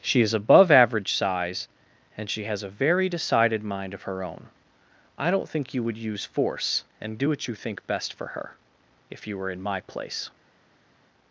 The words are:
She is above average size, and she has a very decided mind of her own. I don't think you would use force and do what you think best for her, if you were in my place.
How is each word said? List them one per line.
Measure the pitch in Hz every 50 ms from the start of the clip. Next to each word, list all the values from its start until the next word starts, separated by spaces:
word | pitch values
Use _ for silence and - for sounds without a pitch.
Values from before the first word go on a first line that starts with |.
She | - - - 127
is | 113 104 113
above | 107 104 113 139 170 190 170
average | 156 131 123 113 123 110 98 - -
size, | - 113 98 92 90 87 87 92 - - _ _ _ _ _ _ _ _ _ _
and | - 110
she | 101 - 110 101
has | 110 107 95 104
a | 95
very | 98 104 135 151 175 185 185
decided | 185 180 160 - - 135 117 113 113 110 104 107
mind | 104 101 98 98 95 95
of | 95 -
her | - 95 95 92
own. | 85 82 - - - _ _ _ _ _ _ _ _ _ _ _ _ _
I | - 139 165
don't | 190 190 -
think | - - 156 135 - -
you | 127 113
would | 117 107 113
use | 113 110 107 101 -
force | - - 147 127 95 71 - - - - - - _ _ _
and | - 110 110 110
do | 139
what | 151 151 139 -
you | - 110
think | - - 117 104 - _
best | - 104 95 - - -
for | - -
her, | - - - - - - _ _ _ _ _ _ _ _ _ _ _
if | - - -
you | 107 101
were | 95 95 95
in | 92 92
my | 95 104 98 92
place. | - - - - 53 52 - - - - _ _ _ _ _ _ _ _ _ _ _ _ _ _ _ _ _ _ _ _